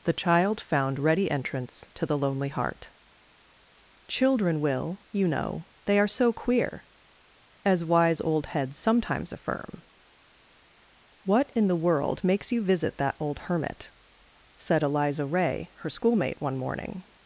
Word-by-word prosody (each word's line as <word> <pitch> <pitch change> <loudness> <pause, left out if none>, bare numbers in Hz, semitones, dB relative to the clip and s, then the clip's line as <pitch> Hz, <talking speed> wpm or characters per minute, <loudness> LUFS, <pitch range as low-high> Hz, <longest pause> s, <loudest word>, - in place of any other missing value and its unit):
The 165 - +2
child 185 +6 +3
found 135 -3 0
ready 160 +7 +2
entrance 130 -2 -3
to - - -4
the 150 - +1
lonely 140 0 -1
heart; 140 - -5 1.2
children 225 -12 +2
will, 155 +7 -2
you 195 -3 +1
know, 165 0 -3 0.2
they 200 0 +4
are 205 - +5
so 235 +3 +3
"queer," 245 +2 -1 0.8
as 185 -4 +3
wise 170 -1 +4
old 155 -3 0
heads 140 -1 -3
sometimes 225 +1 +1
affirm. - - -7 1.4
"What 225 +8 +3
in 220 -3 +4
the 180 - +2
world 165 -4 +1
makes 190 +6 +1
you 235 -2 +1
visit 185 -4 +1
that 140 -1 0
old 150 -2 -5
hermit?" 160 -5 -4 0.7
said 160 - +1
Eliza 145 0 0
Ray, 175 +2 0
her 160 - -7
schoolmate, 230 0 +1
one 135 -3 -2
morning. 185 - -6
170 Hz, 140 wpm, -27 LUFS, 145-200 Hz, 1.4 s, are